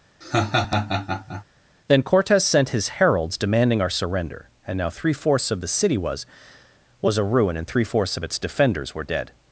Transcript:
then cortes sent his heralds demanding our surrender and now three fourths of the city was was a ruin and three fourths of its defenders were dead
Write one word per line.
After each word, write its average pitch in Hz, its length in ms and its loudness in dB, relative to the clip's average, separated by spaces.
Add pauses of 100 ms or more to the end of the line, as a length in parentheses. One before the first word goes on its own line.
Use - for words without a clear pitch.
(1900)
then 139 140 6
cortes 190 420 4
sent 139 260 2
his 110 200 -2
heralds 90 480 2
demanding 113 440 2
our 90 80 0
surrender 87 600 -4 (160)
and 98 120 -4
now 85 120 -2
three 156 240 -2
fourths 139 380 0
of 98 80 -2
the 90 80 -6
city 175 300 0
was 73 280 -4 (760)
was 104 160 2
a 104 60 2
ruin 101 340 2
and 82 100 -6
three 120 160 0
fourths 101 320 0
of 87 80 -6
its - 160 -6
defenders 92 560 -2
were 78 80 -6
dead 71 300 -6 (180)